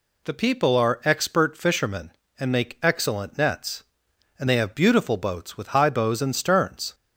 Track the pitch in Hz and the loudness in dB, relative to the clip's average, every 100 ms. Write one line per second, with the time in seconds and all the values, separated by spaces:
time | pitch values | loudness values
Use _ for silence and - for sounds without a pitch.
0 | _ _ - 147 233 254 143 123 117 120 | _ _ -12 -4 -2 0 2 4 2 0
1 | 151 151 - 170 156 - 175 170 113 98 | 0 0 0 0 0 0 -2 -2 -4 -6
2 | 82 _ _ _ 131 127 120 - 165 165 | -10 _ _ _ -2 0 -2 0 0 0
3 | - 104 98 - 147 90 - - _ _ | -4 -4 -8 -2 -2 -2 -10 -12 _ _
4 | _ _ _ _ 131 123 107 - 196 240 | _ _ _ _ 0 2 0 2 4 4
5 | - 104 101 87 - - 101 135 147 127 | 0 -2 -2 -6 -10 -14 -2 2 2 2
6 | 113 113 135 127 - 185 110 - - - | 0 0 -2 -2 2 2 0 -6 -12 -12
7 | _ | _